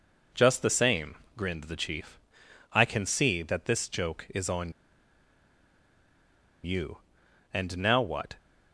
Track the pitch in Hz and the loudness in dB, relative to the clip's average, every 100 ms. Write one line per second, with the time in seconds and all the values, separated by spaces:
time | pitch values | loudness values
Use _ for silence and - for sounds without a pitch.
0 | _ _ _ - 123 - 110 - 123 92 | _ _ _ 4 6 6 0 4 4 2
1 | 76 - - - 95 82 76 80 - 78 | -4 -14 -20 -6 -6 -4 -8 -8 -6 -6
2 | - - _ - - - - 107 117 113 | -10 -20 _ -20 -20 -20 -2 2 2 2
3 | 95 - 143 87 82 90 - 117 - - | -2 2 2 0 -2 -4 0 -2 -2 -4
4 | 87 78 - 98 92 90 87 - _ _ | -4 -6 -6 -6 -2 -4 -6 -10 _ _
5 | _ _ _ _ _ _ _ _ _ _ | _ _ _ _ _ _ _ _ _ _
6 | _ _ _ _ _ _ 87 92 73 - | _ _ _ _ _ _ -4 -2 -4 -10
7 | _ _ _ _ _ 101 90 90 101 127 | _ _ _ _ _ -4 -4 0 4 4
8 | 101 73 - - _ _ _ | 2 -6 -8 -14 _ _ _